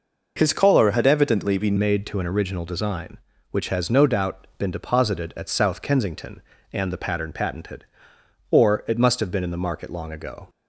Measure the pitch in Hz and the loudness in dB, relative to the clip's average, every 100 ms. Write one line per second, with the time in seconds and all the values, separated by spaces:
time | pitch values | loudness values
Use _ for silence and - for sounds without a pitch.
0 | _ _ _ - 156 - 202 165 110 110 | _ _ _ 0 0 4 6 6 4 4
1 | 123 147 143 107 95 98 104 101 104 101 | 4 4 4 2 2 0 0 2 2 0
2 | 101 101 87 98 95 92 85 87 107 87 | -2 -4 0 0 -2 -4 -6 -4 -4 -4
3 | 82 - _ _ _ 104 - 90 90 127 | -10 -16 _ _ _ -6 -2 -4 2 4
4 | 143 110 95 - - _ 98 87 - 127 | 4 2 -2 -6 -20 _ -4 -4 0 0
5 | 113 85 82 - 82 - 104 85 - 139 | 2 -2 -6 -8 -8 0 0 -2 0 0
6 | 101 80 - - _ _ _ 113 95 87 | 0 -6 -12 -14 _ _ _ -6 -4 -4
7 | - 85 80 - 101 69 - - _ _ | -4 -4 -6 -4 -6 -6 -12 -16 _ _
8 | - _ _ _ _ 151 110 107 - 113 | -20 _ _ _ _ 4 4 2 0 2
9 | 123 - 98 92 90 87 90 82 - 85 | 2 2 -2 -2 -2 -2 -4 -4 -8 -8
10 | 80 78 73 - - _ | -8 -10 -10 -12 -18 _